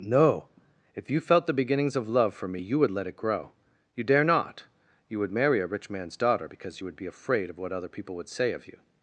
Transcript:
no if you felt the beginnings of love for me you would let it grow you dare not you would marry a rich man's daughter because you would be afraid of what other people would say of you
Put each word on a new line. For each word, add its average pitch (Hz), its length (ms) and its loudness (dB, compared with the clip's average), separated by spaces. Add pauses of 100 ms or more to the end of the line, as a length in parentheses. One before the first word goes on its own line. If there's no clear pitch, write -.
no 120 440 4 (480)
if 104 160 -10
you 147 100 0
felt 170 240 4
the 160 80 -2
beginnings 135 420 0
of 117 140 -2
love 113 240 4
for - 140 -8
me 92 120 -6
you 104 220 -2
would 127 100 4
let 95 160 -4
it 90 120 -10
grow 104 340 -2 (440)
you 120 80 -6
dare 139 200 4
not 160 400 0 (460)
you 107 100 -4
would 98 120 -2
marry 123 280 2
a 90 60 0
rich 95 240 -6
man's 92 260 -8
daughter 110 320 2
because - 380 -12
you 95 40 -8
would 87 120 -8
be 98 100 -10
afraid 98 420 -2
of 85 100 -12
what 90 140 -6
other 90 160 -6
people 95 280 -10
would 85 120 -10
say 123 220 -2
of 78 160 -8
you - 120 -18 (240)